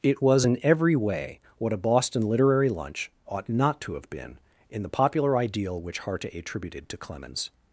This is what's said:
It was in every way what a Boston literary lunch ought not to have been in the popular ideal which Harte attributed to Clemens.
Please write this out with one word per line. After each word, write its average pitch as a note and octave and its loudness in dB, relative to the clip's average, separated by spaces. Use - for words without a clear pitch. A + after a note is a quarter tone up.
It C#3 2
was C3 6
in B2 4
every D#3+ 4
way F#2 -2
what A2+ -2
a G#2+ 0
Boston A2+ 2
literary C3+ 4
lunch D2 -6
ought G2 -6
not C3+ 0
to F2+ -8
have D#2 -12
been B1+ -12
in G#2+ -6
the F2+ -6
popular C#3 2
ideal G2+ -2
which E2+ -8
Harte - -6
attributed E2+ -10
to - -12
Clemens. C2+ -10